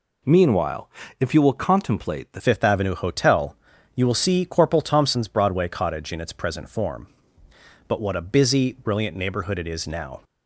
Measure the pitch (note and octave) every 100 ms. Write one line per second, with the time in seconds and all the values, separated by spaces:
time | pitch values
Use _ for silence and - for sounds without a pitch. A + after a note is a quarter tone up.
0 | _ _ - F3 E3+ F#2+ D2+ C2+ - -
1 | - _ C3 D3+ C#3+ C3 - F#3+ - G#2
2 | - D2 - - - A2 G#2+ G2 G2 F2+
3 | F#2 - D#3+ F#2 C#2+ - _ _ _ -
4 | B2 A2+ - F3+ F3+ - D#3+ D#3+ - D3+
5 | C#3+ B2 A2 G#2+ G2+ F2+ F2 - F2 D#2+
6 | D2+ E2 E2 - F2 D#2+ - - F#2+ A#1+
7 | - _ _ _ - _ - _ _ -
8 | G2+ F2+ F2 C#3 C3 C3+ B2+ - - G2+
9 | G#2+ F2 F#2+ G2 F#2+ F#2 E2 E2 - E2
10 | C#2 C2 _ _